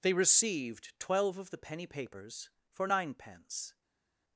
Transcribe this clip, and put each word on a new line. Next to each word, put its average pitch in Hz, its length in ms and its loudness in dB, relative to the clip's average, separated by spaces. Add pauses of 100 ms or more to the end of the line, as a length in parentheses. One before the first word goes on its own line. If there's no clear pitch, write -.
They 185 120 4
received 180 840 2
twelve 190 380 0
of 190 140 -10
the 170 80 -10
penny 165 260 -10
papers 117 640 -12 (220)
for 190 160 -4
ninepence. 156 880 -6 (600)